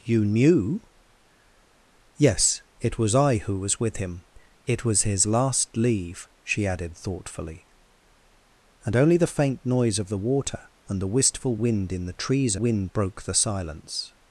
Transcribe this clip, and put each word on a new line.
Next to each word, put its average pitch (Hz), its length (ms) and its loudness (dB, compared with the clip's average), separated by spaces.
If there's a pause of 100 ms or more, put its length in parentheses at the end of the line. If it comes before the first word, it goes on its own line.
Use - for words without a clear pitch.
"You 113 220 2
knew?" 123 560 4 (1300)
"Yes. - 480 2 (160)
It - 180 -2
was 113 160 2
I 135 240 4
who 98 220 -4
was 98 200 -4
with 113 180 -2
him. 90 280 -8 (400)
It - 180 -2
was 110 200 2
his 101 240 0
last 123 500 0
leave," 104 500 -2 (160)
she - 220 -2
added 85 320 -4
thoughtfully. 82 720 -10 (1160)
And 104 120 -4
only 156 220 6
the 170 180 0
faint 139 280 0
noise 123 360 2
of 98 100 -4
the 107 80 -2
water 127 520 -4 (180)
and 98 120 -4
the 95 140 -2
wistful 127 420 0
wind 107 380 -2
in 90 140 -6
the 90 100 -10
trees 131 400 -2
wind 104 380 -2
broke 98 300 -2
the 92 120 -8
silence. 90 760 -4 (180)